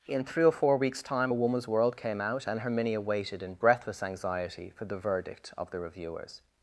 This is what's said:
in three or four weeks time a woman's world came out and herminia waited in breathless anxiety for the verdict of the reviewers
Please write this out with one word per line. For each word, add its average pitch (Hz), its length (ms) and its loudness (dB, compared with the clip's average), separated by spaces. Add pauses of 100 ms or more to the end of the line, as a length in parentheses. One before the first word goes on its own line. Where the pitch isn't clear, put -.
in 135 180 -2
three - 180 0
or 160 80 10
four 143 260 4
weeks 131 240 0
time 127 300 0
a 123 40 2
woman's 120 340 2
world 113 300 2
came 107 240 -4
out 110 260 -2
and 110 140 -2
herminia 117 400 0
waited 101 420 -4
in 92 120 -8
breathless 113 460 4
anxiety 90 720 -4
for - 140 -10
the 101 120 -6
verdict 92 600 -4
of 87 140 -6
the 92 80 -6
reviewers 85 640 -10 (220)